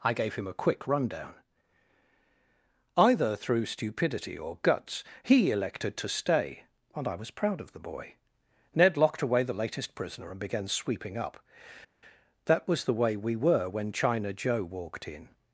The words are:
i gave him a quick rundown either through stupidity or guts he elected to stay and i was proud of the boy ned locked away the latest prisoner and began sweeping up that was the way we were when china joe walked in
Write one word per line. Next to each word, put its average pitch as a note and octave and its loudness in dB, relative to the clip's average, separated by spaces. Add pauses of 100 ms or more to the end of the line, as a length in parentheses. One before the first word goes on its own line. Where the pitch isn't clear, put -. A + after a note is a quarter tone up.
i A#2 2
gave A2 -2
him G2+ -6
a F#2 -10
quick - -2
rundown B2+ -2 (1600)
either F3 6
through A#2 0
stupidity A2 -4
or D#2+ -8
guts - 2 (200)
he A3+ 6
elected G2 -2
to G#2 -6
stay G#2+ 0 (300)
and C#3+ -6
i F#2 -4
was G#2 -12
proud G#3 -2
of - -14
the - -16
boy - -12 (600)
ned E3+ 6
locked D3+ 4
away B2 2
the B2 -2
latest A2+ -6
prisoner F2+ -8
and F#2+ -12
began G2 -4
sweeping G2+ -4
up G2 -8 (1000)
that - 2
was E3+ 0
the B2+ 2
way A2 2
we A2+ -2
were A2+ 4
when G#2 -4
china A2 0
joe A#2 -2
walked F2 -8
in D2+ -14 (240)